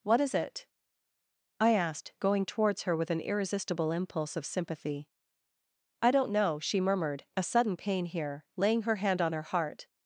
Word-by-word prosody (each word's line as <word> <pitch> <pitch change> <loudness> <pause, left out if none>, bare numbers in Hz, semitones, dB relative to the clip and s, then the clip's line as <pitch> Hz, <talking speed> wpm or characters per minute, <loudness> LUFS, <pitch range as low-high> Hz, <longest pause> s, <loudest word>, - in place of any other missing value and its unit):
"What 225 +5 +5
is 285 -2 0
it?" - - -2 0.9
I 225 +1 +6
asked, 170 -7 -1
going 195 0 +2
towards 210 -1 +1
her 175 -3 +1
with 165 +1 -1
an 165 -1 0
irresistible 190 -4 -1
impulse 165 -2 -3
of 155 - -4
sympathy. 150 -4 -4 0.9
"I 240 - +8
don't 265 -4 +3
know," 205 -8 +2
she 190 +5 0
murmured; 170 -7 0
"a 190 - +1
sudden 220 -1 +2
pain 190 -1 -1
here," 150 -4 -5
laying 215 +4 +3
her 225 0 +1
hand 190 -3 +1
on 165 -1 +1
her 155 -1 -3
heart. 160 -2 -3
185 Hz, 175 wpm, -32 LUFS, 160-210 Hz, 0.9 s, I